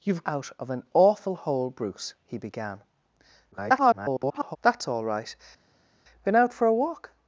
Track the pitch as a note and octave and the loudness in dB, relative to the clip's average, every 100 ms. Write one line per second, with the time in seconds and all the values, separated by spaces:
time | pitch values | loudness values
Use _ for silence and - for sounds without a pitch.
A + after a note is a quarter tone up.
0 | - F3 - D3 - - B2+ B2+ - E3 | -2 -4 -4 -6 -8 -12 -8 -8 0 6
1 | F#3+ G#3 G3 F3+ - C3+ B2+ B2+ G#2+ - | 6 4 -6 -6 -4 -2 -4 -6 -8 -8
2 | - - _ A2+ G#2+ A2+ G#2+ G2 _ _ | -14 -16 _ -12 -12 -10 -10 -12 _ _
3 | _ _ _ _ _ - G#3 C4+ C4 F#3+ | _ _ _ _ _ -12 -2 2 4 2
4 | G3 C3 F3+ - - D#3+ A#3+ - - A#2 | -2 -4 -4 -6 -10 0 0 0 -6 -4
5 | A2 G#2+ A2+ - - _ _ _ _ _ | -4 -6 -8 -18 -20 _ _ _ _ _
6 | _ _ - A3 B3 - A3+ A3+ D4+ D#4+ | _ _ 2 4 2 2 2 2 -2 -6
7 | - _ | -16 _